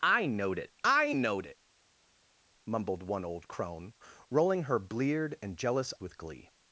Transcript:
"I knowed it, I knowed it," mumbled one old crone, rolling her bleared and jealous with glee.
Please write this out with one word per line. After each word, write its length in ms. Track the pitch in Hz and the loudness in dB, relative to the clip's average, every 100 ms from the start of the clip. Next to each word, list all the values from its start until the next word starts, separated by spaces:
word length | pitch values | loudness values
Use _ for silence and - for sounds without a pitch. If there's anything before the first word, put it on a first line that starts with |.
"I 220 | 170 226 | 4 4
knowed 320 | 175 104 98 90 | 2 2 0 -2
it, 160 | - _ | -6 _
I 300 | 226 269 196 | 4 4 4
knowed 340 | 156 120 101 | 4 2 0
it," 140 | 80 - _ _ _ _ _ _ _ _ _ _ - | -4 -14 _ _ _ _ _ _ _ _ _ _ -4
mumbled 380 | 113 101 90 | -4 -2 -4
one 200 | 92 101 | -2 -4
old 220 | 87 85 - | -4 -8 -10
crone, 480 | - 92 82 92 - - - - | -6 -6 -6 -14 -18 -20 -20 -2
rolling 320 | 139 175 185 | 2 4 2
her 160 | 139 120 | 2 0
bleared 560 | 95 110 135 151 156 - | 0 -2 0 0 -2 -6
and 160 | 101 87 | -8 -4
jealous 380 | 123 131 127 - | 0 0 -2 -8
with 180 | 90 - | -12 -10
glee. 340 | 80 65 - _ _ | -12 -12 -18 _ _